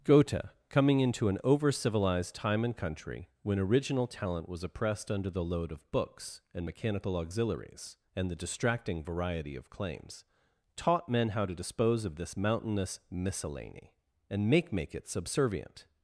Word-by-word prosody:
Goethe, 145 0 +8 0.3
coming 140 -1 +6
into 120 -4 +3
an 95 -1 +2
over 145 +3 +6
civilized 100 -10 +1
time 105 +1 +1
and 120 -1 -1
country, 75 - -7 0.2
when 100 -1 +1
original 125 +5 +3
talent 85 -7 -5
was 90 0 -8
oppressed 110 +3 -2
under 100 -2 -1
the 90 -1 -2
load 85 -1 -3
of 80 - -13
books, - - -3
and 85 - -5
mechanical 95 +2 -2
auxiliaries, 95 +3 -4 0.2
and 95 -1 -1
the 85 - -5
distracting 90 +1 -1
variety 85 -4 -4
of 60 - -13
claims, - - -8 0.5
taught 170 -5 +3
men 120 -2 +3
how 105 -1 0
to 90 -2 -3
dispose 115 +5 +1
of 80 -7 -5
this 85 0 -7
mountainous 105 -2 0
miscellany, 90 -8 -6 0.3
and 105 +2 +1
make 165 +4 +5
make - - -3
it - - -9
subservient. - - -1
100 Hz, 155 wpm, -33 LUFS, 90-115 Hz, 0.5 s, Goethe